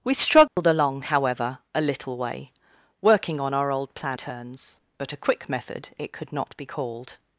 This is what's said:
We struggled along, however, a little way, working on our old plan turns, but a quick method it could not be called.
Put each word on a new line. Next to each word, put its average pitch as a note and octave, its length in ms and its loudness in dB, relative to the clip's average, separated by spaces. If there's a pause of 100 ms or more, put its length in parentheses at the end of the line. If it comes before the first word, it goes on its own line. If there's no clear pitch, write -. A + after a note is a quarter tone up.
We C4 120 2
struggled - 500 6
along, D3 380 4
however, C3 560 0 (160)
a D#3 60 2
little C3+ 360 -2
way, B2+ 340 -6 (500)
working G3 380 4
on C#3 140 -2
our C#3 180 0
old C3+ 220 -4
plan C3 260 -6
turns, B2 680 -14 (160)
but C#3 160 -8
a D3 60 -12
quick - 320 -2
method - 480 -8
it D3 160 -10
could - 180 -12
not D3 240 -8
be C#3+ 80 -14
called. A#2+ 540 -10 (200)